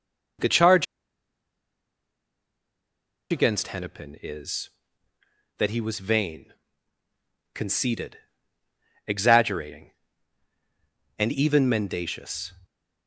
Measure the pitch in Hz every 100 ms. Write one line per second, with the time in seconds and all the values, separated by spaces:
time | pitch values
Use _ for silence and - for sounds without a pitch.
0 | _ _ _ - 117 - 170 185 - _
1 | _ _ _ _ _ _ _ _ _ _
2 | _ _ _ _ _ _ _ _ _ _
3 | _ _ _ 151 127 104 - - 90 -
4 | 73 73 80 76 73 - - _ _ _
5 | _ _ _ _ _ _ 104 117 110 107
6 | 95 110 95 78 69 _ _ _ _ _
7 | _ _ _ _ _ - 101 - 127 110
8 | 76 - _ _ _ _ _ _ _ _
9 | - 101 107 120 113 92 76 76 90 _
10 | _ _ _ _ _ _ _ _ _ _
11 | _ - 107 135 147 147 131 113 101 90
12 | 85 - - - - - - _ _ _